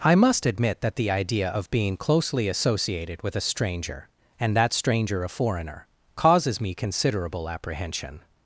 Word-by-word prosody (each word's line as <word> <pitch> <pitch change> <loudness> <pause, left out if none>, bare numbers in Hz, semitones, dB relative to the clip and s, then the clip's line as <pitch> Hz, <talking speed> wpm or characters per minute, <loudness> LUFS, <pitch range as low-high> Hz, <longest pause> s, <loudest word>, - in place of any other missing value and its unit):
"I 160 +2 +7
must 245 - +6
admit 120 -3 0
that 115 - -2
the 110 -5 0
idea 95 0 0
of 105 -4 -4
being 105 -6 0
closely 150 - +1
associated 95 -4 -1
with - - -5
a - - -1
stranger, 85 -2 -3 0.3
and 115 -2 0
that 115 +1 +4
stranger 110 -7 +1
a 90 - -5
foreigner, 90 - -4 0.3
causes 160 -7 +5
me 100 -6 -4
considerable 90 -3 -2
apprehension." 85 -1 -7
105 Hz, 155 wpm, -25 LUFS, 90-120 Hz, 0.3 s, I